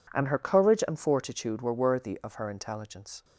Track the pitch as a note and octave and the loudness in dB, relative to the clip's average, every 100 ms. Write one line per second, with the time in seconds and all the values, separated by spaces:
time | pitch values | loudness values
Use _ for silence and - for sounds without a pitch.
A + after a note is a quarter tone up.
0 | - - C#3 C#3 - F#3+ G3+ A3 - D#3+ | -4 -2 0 -2 4 6 6 4 2 -2
1 | - C#3 - A#2+ A#2 A2 A#2+ A#2+ B2+ B2+ | 0 0 -2 -6 -4 -2 -2 2 2 2
2 | A2+ F#2 G#2+ - G#2+ G2+ - G#2+ G#2+ F#2 | -2 -8 -10 -8 -8 -8 -8 -8 -10 -14
3 | G2+ - _ | -16 -18 _